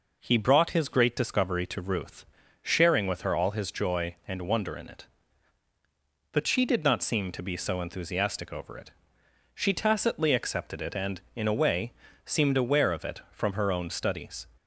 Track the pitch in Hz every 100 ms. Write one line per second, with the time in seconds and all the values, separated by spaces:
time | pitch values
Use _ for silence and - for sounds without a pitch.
0 | _ _ - 120 107 143 170 170 147 127
1 | 120 - 117 104 90 90 90 - 92 90
2 | 73 - - _ _ _ - - 170 135
3 | 98 90 98 82 92 104 98 - 98 90
4 | 85 - - 92 90 110 87 78 - -
5 | - _ _ _ _ _ _ _ _ _
6 | _ _ _ 151 - - 247 233 139 117
7 | - 110 95 - 92 87 - 92 85 92
8 | 85 90 101 - 87 76 - 57 - _
9 | _ _ _ _ _ - - 185 214 214
10 | 240 - 156 123 - 92 - 80 78 101
11 | 98 92 _ - 107 110 147 90 117 -
12 | - - - - 143 135 123 147 113 82
13 | - - - - 104 95 101 90 87 -
14 | 104 87 73 - - _